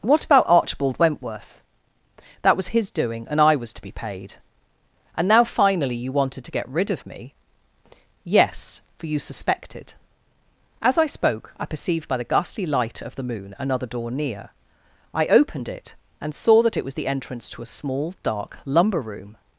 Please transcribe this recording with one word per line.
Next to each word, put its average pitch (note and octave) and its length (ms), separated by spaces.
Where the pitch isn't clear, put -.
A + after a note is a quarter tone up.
what C#4 240
about C#4 220
Archibald C#3+ 520
Wentworth?" B2 600
"That E3 160
was - 120
his A3 200
doing, A2+ 400
and D3+ 100
I D#3 160
was A#2 180
to - 80
be G2 100
paid." G2+ 460
"And F3 120
now A3 160
finally F#3+ 520
you A#2+ 160
wanted C3+ 340
to - 60
get A#2+ 160
rid D#3+ 220
of F#3 160
me?" G2 280
"Yes; - 580
for - 80
you D3+ 140
suspected." - 760
As C4 160
I D#4+ 80
spoke - 540
I F#3 60
perceived E3 420
by C3 100
the A#2+ 60
ghastly E3+ 420
light B2+ 360
of - 140
the C3+ 80
moon G2+ 360
another C3 260
door A#2 240
near. A#2+ 400
I D#3 140
opened F#3+ 420
it - 260
and D3+ 140
saw A3+ 300
that A3+ 140
it E3 80
was C3+ 100
the D3 140
entrance C3 420
to - 120
a A2+ 40
small C#3+ 560
dark G#2+ 420
lumber E3 380
room. G#2+ 340